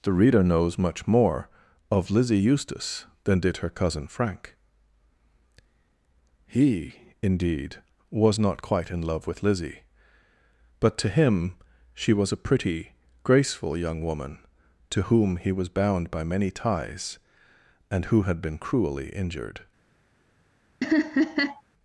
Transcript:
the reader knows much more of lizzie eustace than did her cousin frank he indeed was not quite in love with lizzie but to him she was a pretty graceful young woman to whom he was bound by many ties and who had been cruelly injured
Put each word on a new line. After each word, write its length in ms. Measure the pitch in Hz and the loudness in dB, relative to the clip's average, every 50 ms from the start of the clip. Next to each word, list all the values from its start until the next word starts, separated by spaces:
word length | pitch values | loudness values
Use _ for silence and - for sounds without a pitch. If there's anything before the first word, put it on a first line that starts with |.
| - | 0
the 100 | 101 92 | 2 4
reader 280 | 90 107 135 127 104 | 6 6 6 6 6
knows 380 | 92 90 85 82 85 85 85 - | 6 6 4 4 2 0 0 0
much 280 | 92 85 80 - - | -2 -2 -2 -4 -2
more 400 | - 104 123 113 90 76 67 - _ _ _ _ _ _ _ _ _ | 2 4 4 4 4 0 -2 -8 _ _ _ _ _ _ _ _ _
of 180 | 107 98 82 - | -2 -2 0 2
lizzie 300 | 98 113 127 120 110 98 | 0 0 2 2 2 2
eustace 640 | 98 117 143 143 - - - - - - - - - - _ _ _ | 4 2 2 0 -2 -10 -10 -10 -10 -10 -10 -12 -14 -18 _ _ _
than 140 | - 98 90 | 0 0 2
did 180 | 92 90 82 | 2 0 -2
her 120 | - - 82 | -2 -8 -8
cousin 380 | - - 98 85 78 78 69 | -4 -2 -2 -2 -2 -4 -10
frank 480 | - - - 123 107 92 - - - _ _ _ _ _ _ _ _ _ _ _ _ _ _ _ _ _ _ _ _ _ - _ _ _ _ _ _ _ _ _ _ _ _ _ _ _ _ _ | -10 -4 -4 -4 -4 -4 -10 -16 -20 _ _ _ _ _ _ _ _ _ _ _ _ _ _ _ _ _ _ _ _ _ -20 _ _ _ _ _ _ _ _ _ _ _ _ _ _ _ _ _
he 680 | _ - 117 143 143 113 85 76 - - - - - _ _ | _ 2 4 4 4 4 0 -4 -8 -14 -20 -20 -20 _ _
indeed 640 | - 98 92 87 87 85 82 69 67 76 - - _ _ _ _ _ _ | 0 0 0 2 0 0 -2 -2 -6 -10 -12 -16 _ _ _ _ _ _
was 300 | - 107 107 110 101 110 | 0 2 2 4 4 2
not 240 | 107 98 87 - | 0 0 -2 -4
quite 280 | - - 107 90 82 - | -4 -2 -2 -2 -2 -4
in 120 | 92 85 | -8 -6
love 240 | 82 82 80 80 - | -4 -4 -4 -4 -4
with 160 | 85 82 - | -6 -8 -2
lizzie 420 | - 101 101 90 82 65 - - _ _ _ _ _ _ _ _ _ _ _ _ _ _ _ _ _ _ _ _ | 0 0 0 0 -4 -10 -12 -16 _ _ _ _ _ _ _ _ _ _ _ _ _ _ _ _ _ _ _ _
but 160 | - 110 - - | 0 0 0 0
to 120 | - 104 | -4 0
him 460 | - 160 156 127 104 87 85 90 - _ - _ _ _ _ _ | 4 4 4 4 4 2 0 -4 -6 _ -20 _ _ _ _ _
she 220 | _ - - - 110 | _ -4 0 2 2
was 180 | 101 101 95 | 2 2 0
a 120 | - - _ | -2 -6 _
pretty 480 | - 139 127 - 98 82 80 - - _ _ _ _ _ _ _ | 0 0 0 0 -2 -4 -4 -8 -14 _ _ _ _ _ _ _
graceful 520 | - 127 139 139 - - - - 80 73 | 4 4 4 4 2 -6 -6 -6 -4 -4
young 260 | 87 85 82 80 80 | -2 -4 -4 -4 -4
woman 360 | 82 82 78 76 67 69 73 - _ _ _ _ _ _ _ _ _ _ | -4 -4 -4 -4 -8 -10 -12 -18 _ _ _ _ _ _ _ _ _ _
to 140 | - 104 | -4 -2
whom 340 | 92 - 117 113 104 98 90 | 2 4 4 4 4 2 0
he 160 | 87 - 98 | -2 -2 -2
was 160 | 95 95 90 87 | -2 -2 -4 -4
bound 420 | _ 95 98 104 98 90 85 - | _ -2 0 0 0 0 -2 -4
by 140 | - 80 80 | -6 -6 -4
many 260 | 82 87 98 101 92 | -4 -2 -2 -2 -2
ties 680 | - - - 117 101 82 62 - - 95 - - - - _ _ _ _ _ _ _ _ _ _ _ _ _ _ | -4 -4 -4 -2 -2 -2 -4 -8 -10 -12 -12 -12 -14 -16 _ _ _ _ _ _ _ _ _ _ _ _ _ _
and 160 | 101 92 85 | -4 -4 0
who 160 | - 117 110 | 2 2 2
had 180 | 92 95 87 82 | 2 0 -4 -4
been 160 | 85 80 78 | -4 -8 -8
cruelly 540 | 78 - - - 127 98 76 69 69 67 - | -8 -6 -2 -2 0 0 -2 -4 -6 -10 -10
injured 560 | - 101 95 87 82 69 57 52 - - - _ _ _ _ _ _ _ _ _ _ _ _ _ _ _ _ _ _ _ _ _ _ _ - 302 320 302 302 - - 269 311 - - - 285 277 - - _ _ _ _ | -8 -6 -6 -6 -6 -8 -10 -12 -14 -18 -20 _ _ _ _ _ _ _ _ _ _ _ _ _ _ _ _ _ _ _ _ _ _ _ -2 2 2 2 2 0 0 0 0 0 0 -4 -4 -4 -6 -14 _ _ _ _